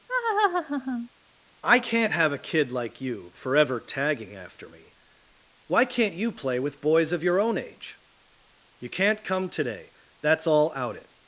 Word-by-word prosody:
"I 245 - +7
can't 230 -3 +1
have 155 -3 +3
a - - -3
kid 145 -3 -1
like 120 -3 -5
you 125 -9 -7
forever 130 -2 +2
tagging 135 -7 -3
after 90 -2 -15
me. - - -23 0.7
Why 250 - +4
can't 235 -7 0
you 225 +5 -2
play 130 -7 -3
with 145 +1 -5
boys 160 +2 +3
of 175 -1 -2
your 180 +2 +3
own 225 -1 +1
age? - - -10 0.8
You 120 - -10
can't 210 +3 +1
come 185 -1 -2
today, 120 -9 -4 0.3
that's 160 +2 +3
all 155 +1 +4
out 125 -3 -5
it." - - -19
155 Hz, 155 wpm, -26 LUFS, 130-190 Hz, 0.8 s, I